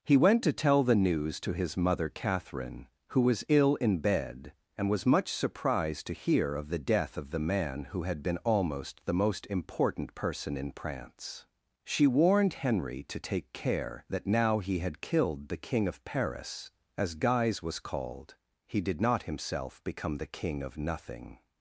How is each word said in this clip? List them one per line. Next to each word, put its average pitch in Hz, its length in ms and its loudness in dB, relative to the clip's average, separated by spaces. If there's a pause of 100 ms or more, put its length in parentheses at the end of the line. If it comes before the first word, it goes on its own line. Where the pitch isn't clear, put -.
He 143 140 6
went 202 260 6
to 156 100 2
tell 143 300 4
the 120 120 6
news 82 460 2
to - 120 -2
his 85 240 -2
mother 87 320 2
Catherine, 65 800 -6 (220)
who 131 120 2
was 123 280 2
ill 143 280 6
in 104 220 2
bed, 69 540 -2 (240)
and 101 120 0
was 101 160 0
much 156 260 4
surprised 101 760 -2
to 90 60 -6
hear 85 420 0
of 73 140 -6
the 82 100 0
death 80 380 0
of 71 140 -8
the 80 80 -2
man 78 460 0
who 87 180 -4
had 85 200 -4
been 87 160 0
almost 87 680 -2
the - 80 -2
most 98 340 0
important 98 680 -2
person 78 420 -4
in 69 140 -4
Prance. - 760 -10 (360)
She - 240 2
warned 180 460 4
Henry 69 520 -2
to - 140 -10
take - 360 -4
care 60 560 -4
that - 180 -4
now 110 320 4
he 92 200 0
had 85 220 -4
killed 80 480 0
the 85 80 -4
King 107 300 0
of - 180 -4
Paris, - 640 -6 (260)
as 87 200 -2
Guise 117 480 0
was 82 160 -4
called, 65 560 -8 (320)
he 104 140 -2
did 87 200 -2
not 117 220 2
himself 71 600 -6
become 80 340 -4
the 76 100 -6
king 73 340 -4
of 67 160 -8
nothing. 62 640 -8 (220)